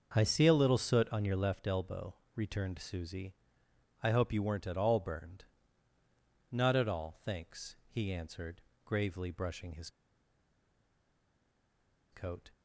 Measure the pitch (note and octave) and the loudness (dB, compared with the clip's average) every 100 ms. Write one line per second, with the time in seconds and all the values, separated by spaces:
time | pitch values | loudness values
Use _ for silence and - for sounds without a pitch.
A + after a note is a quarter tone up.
0 | _ A2+ G#2+ - D#3 D#3 C3+ B2 - A#2+ | _ 2 2 6 6 8 6 4 4 2
1 | A2+ A2 G2+ F#2+ G2 F#2 G2+ F#2+ F#2 F#2 | 4 0 0 0 0 -2 -2 -2 -4 -8
2 | F#2 - _ - G#2+ G#2 F#2 F2 - F#2 | -10 -14 _ -8 -6 -4 -4 -6 -8 -8
3 | E2 F#2+ F#2+ - _ _ _ _ _ _ | -6 -8 -10 -14 _ _ _ _ _ _
4 | A2+ A#2+ A#2+ G#2+ G2+ G2+ G2 F2+ G#2+ A2+ | 2 2 2 0 0 -2 -2 0 2 2
5 | F2+ D#2 E2+ F#2+ - _ _ _ _ _ | 0 -8 -10 -18 -20 _ _ _ _ _
6 | _ _ _ _ _ A#2+ B2+ C3 A2 E2+ | _ _ _ _ _ 0 2 4 2 -2
7 | D#2+ - - F2+ E2 - - - _ - | -6 -8 -6 -6 -8 -14 -16 -16 _ -6
8 | G2+ F2+ E2 - E2 E2+ _ _ - G#2+ | -4 -4 -6 -10 -10 -12 _ _ -2 0
9 | G#2 F2+ F2+ F2 F#2 - E2+ E2 E2 _ | 0 -2 -6 -4 -6 -6 -12 -12 -14 _
10 | _ _ _ _ _ _ _ _ _ _ | _ _ _ _ _ _ _ _ _ _
11 | _ _ _ _ _ _ _ _ _ _ | _ _ _ _ _ _ _ _ _ _
12 | _ - F#2 F2+ - _ | _ -10 -8 -8 -12 _